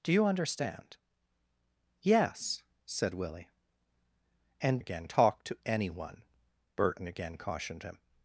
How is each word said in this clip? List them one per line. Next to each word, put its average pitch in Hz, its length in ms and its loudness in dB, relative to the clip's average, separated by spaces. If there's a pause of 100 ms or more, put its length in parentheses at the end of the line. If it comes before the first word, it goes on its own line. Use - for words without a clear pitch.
Do 165 80 0
you 208 140 4
understand?" 175 720 -2 (1040)
"Yes," - 640 2 (220)
said - 280 -2
Willie. 87 360 -8 (1080)
"And 131 220 2
again 85 300 -6
talk - 380 6
to - 200 -6
anyone," 92 580 -2 (520)
Burton 95 320 2
again 82 300 -8
cautioned 82 460 -6
him. 82 160 -12 (240)